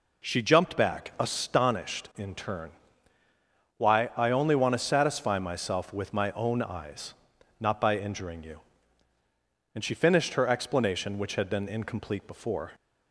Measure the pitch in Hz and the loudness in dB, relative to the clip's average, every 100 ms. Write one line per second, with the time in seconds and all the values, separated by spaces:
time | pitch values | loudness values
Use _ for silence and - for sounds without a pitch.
0 | _ _ - 127 110 156 180 - 104 78 | _ _ -4 -2 6 4 6 0 0 0
1 | - - 127 - - 127 123 104 80 - | -12 -6 -4 -4 0 2 2 0 -6 -10
2 | - - 98 92 - 92 80 - _ _ | -12 -10 -10 -8 -8 -8 -10 -16 _ _
3 | _ _ _ _ _ _ _ _ 110 107 | _ _ _ _ _ _ _ _ 4 6
4 | 117 - 117 127 151 147 127 120 - 143 | 4 0 2 2 2 4 4 2 2 2
5 | 147 - 110 98 90 87 - 92 - 101 | 2 0 -2 -2 -2 -6 -4 -4 -4 -8
6 | 95 107 101 95 117 120 101 90 76 - | -4 -2 -2 -2 -2 -2 -4 -6 -10 -14
7 | - - _ _ _ _ 107 107 110 104 | -16 -16 _ _ _ _ -2 2 2 2
8 | 101 101 92 82 80 78 _ _ _ _ | -4 -6 -8 -10 -14 -18 _ _ _ _
9 | _ _ _ _ _ _ _ 113 - 113 | _ _ _ _ _ _ _ -10 -6 2
10 | 160 180 - - 123 123 - 139 107 92 | 4 4 2 0 2 0 0 2 2 0
11 | 101 101 101 - 95 101 101 110 104 110 | -4 -4 -4 -2 -2 -2 -4 -6 -6 -8
12 | - 101 - - 117 90 78 - _ _ | -4 -6 -6 -12 -6 -6 -6 -14 _ _
13 | _ | _